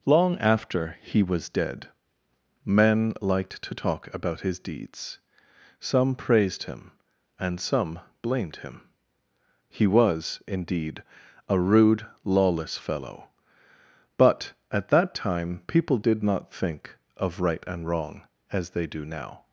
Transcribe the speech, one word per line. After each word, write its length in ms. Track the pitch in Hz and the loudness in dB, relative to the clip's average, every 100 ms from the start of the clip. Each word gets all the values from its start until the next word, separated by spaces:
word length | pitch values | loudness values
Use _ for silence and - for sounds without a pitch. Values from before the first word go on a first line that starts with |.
| - | 4
Long 280 | 156 180 175 | 4 4 2
after 580 | 107 110 - 90 82 - | 2 2 0 -4 -4 -8
he 180 | - 107 | -2 0
was 260 | 92 87 - | 2 0 -2
dead, 420 | 95 78 67 - _ _ _ _ _ _ _ | -4 -4 -6 -16 _ _ _ _ _ _ _
men 480 | - 101 110 110 113 - | 0 4 4 4 0 -2
liked 400 | 98 95 95 - | -2 -2 -4 -10
to 140 | - | -12
talk 360 | - 95 78 - | -4 -4 -4 -8
about 300 | - 87 80 | -6 -6 -4
his 160 | 95 87 | -4 -6
deeds. 640 | - 71 53 - - - _ _ _ _ - _ | -8 -10 -12 -14 -16 -16 _ _ _ _ -20 _
Some 360 | - 131 131 | 0 2 2
praised 480 | 131 - 113 98 - | -2 4 4 4 -2
him, 300 | - 64 - _ _ _ _ _ | -12 -12 -16 _ _ _ _ _
and 220 | 92 87 | -4 -4
some 380 | - 135 85 82 - _ | -2 0 -2 -6 -14 _
blamed 340 | 117 131 87 - | -4 -4 -4 -10
him. 320 | 67 64 _ _ _ _ _ _ _ _ _ | -16 -16 _ _ _ _ _ _ _ _ _
He 160 | - | 0
was, 560 | 104 107 110 82 - - - | 4 6 4 0 -6 -12 -8
indeed, 560 | 95 87 87 78 67 _ - - _ - | -6 -2 -4 -4 -10 _ -20 -20 _ -2
a 120 | 95 | 0
rude, 480 | 92 110 110 110 - _ | 6 8 8 4 -2 _
lawless 560 | - 95 95 82 80 - | 0 2 4 2 -4 -10
fellow; 480 | - 76 62 50 - _ _ _ _ _ _ _ _ - | -6 -6 -8 -16 -20 _ _ _ _ _ _ _ _ 4
but 360 | 127 - - _ _ | 4 4 -10 _ _
at 160 | 104 - | -6 2
that 260 | 156 185 | 2 2
time, 480 | - 104 87 85 90 - | -4 -4 -2 -4 -8 0
people 320 | 165 160 123 | 0 2 0
did 260 | 113 110 | 2 0
not 300 | 104 98 - | 0 -2 -4
think 420 | - 90 78 - - _ - | -6 -6 -6 -14 -20 _ -6
of 240 | 92 87 | -6 0
right 220 | 90 82 - | -2 -2 -6
and 180 | 90 | -8
wrong 400 | 82 85 78 80 _ _ _ | -4 -4 -4 -12 _ _ _
as 160 | 98 85 | -6 -4
they 180 | 87 82 | -6 -6
do 180 | 78 | -8
now. 380 | 76 80 64 73 _ | -10 -10 -12 -16 _